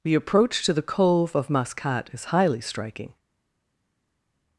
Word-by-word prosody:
The 160 Hz, -2 st, +1 dB
approach 205 Hz, +10 st, +2 dB
to 185 Hz, -, +3 dB
the 155 Hz, -, -1 dB
cove 170 Hz, 0 st, +1 dB
of 140 Hz, -3 st, 0 dB
Maskat 130 Hz, -2 st, -3 dB
is 125 Hz, +6 st, -11 dB
highly 170 Hz, -8 st, +3 dB
striking. 110 Hz, -1 st, -9 dB
155 Hz, 130 wpm, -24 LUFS, 125-175 Hz, -, to